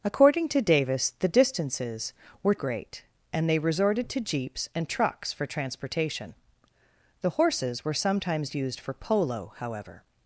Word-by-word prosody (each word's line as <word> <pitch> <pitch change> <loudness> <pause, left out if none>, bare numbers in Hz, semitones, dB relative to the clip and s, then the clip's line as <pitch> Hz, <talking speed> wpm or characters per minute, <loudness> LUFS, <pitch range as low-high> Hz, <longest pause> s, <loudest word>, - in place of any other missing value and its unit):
According 280 +10 +6
to 280 -1 +2
Davis 135 - +3
the 185 - +3
distances 155 - +1 0.3
were 205 +1 +4
great 125 -5 -6 0.3
and 160 0 0
they 160 0 +4
resorted 200 +9 +1
to 270 - -2
jeeps 145 - -3
and 165 -3 -3
trucks - - 0
for 145 - -4
transportation. 140 +2 -4 0.9
The 180 - +1
horses 215 - +1
were 155 - -1
sometimes 170 -5 0
used 135 -3 -3
for 135 - -7
polo, 165 - -1
however. 115 -4 -9
160 Hz, 140 wpm, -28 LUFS, 130-205 Hz, 0.9 s, According